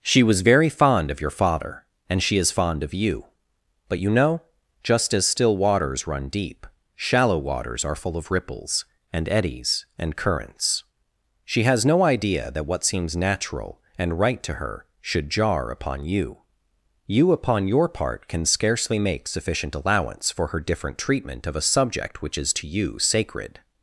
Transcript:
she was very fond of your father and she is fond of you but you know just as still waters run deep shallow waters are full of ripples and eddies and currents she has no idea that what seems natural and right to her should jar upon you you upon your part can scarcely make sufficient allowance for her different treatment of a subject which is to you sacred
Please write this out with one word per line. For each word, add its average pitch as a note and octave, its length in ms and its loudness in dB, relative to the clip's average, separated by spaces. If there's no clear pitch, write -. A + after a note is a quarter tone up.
she - 220 4
was G#2+ 180 6
very C3 280 6
fond A2+ 420 4
of C#2 100 -6
your D2 80 -2
father - 560 -2
and F2+ 140 0
she G#2 140 2
is F2 140 2
fond E2 320 0
of D2 100 -6
you F#2+ 320 -2
but F2+ 120 -4
you F#2+ 120 0
know C#3+ 320 4
just - 300 2
as - 140 2
still A2 300 2
waters F#2 500 0
run C#2 220 -4
deep - 360 -6
shallow B2 420 2
waters B1 480 -4
are D2 120 -2
full E2+ 200 -6
of D#2+ 140 -6
ripples - 540 -4
and E2 160 -2
eddies E2+ 580 -2
and D#2+ 160 -4
currents - 680 -2
she A2+ 200 0
has A#2+ 200 4
no E3+ 200 4
idea G#2 480 0
that D2+ 140 -4
what F2+ 180 -2
seems E2+ 320 -2
natural F2 640 -4
and E2+ 220 -2
right A2+ 260 0
to - 100 -6
her G#1+ 320 -10
should C#2+ 300 -4
jar F2+ 380 0
upon C2+ 360 -6
you F2+ 340 -2
you D3+ 280 4
upon G#2 340 0
your C#3+ 220 2
part A#1+ 400 -6
can E2 160 -2
scarcely A2 540 0
make F#2+ 280 -2
sufficient - 480 -4
allowance D2+ 560 -2
for E2 180 -2
her E2 120 -4
different D#2 380 -4
treatment C#2 480 -2
of D#2 100 -4
a D#2 40 -2
subject - 640 -2
which D2 160 -6
is C2+ 160 -2
to - 140 -6
you E2 320 -2
sacred - 580 -2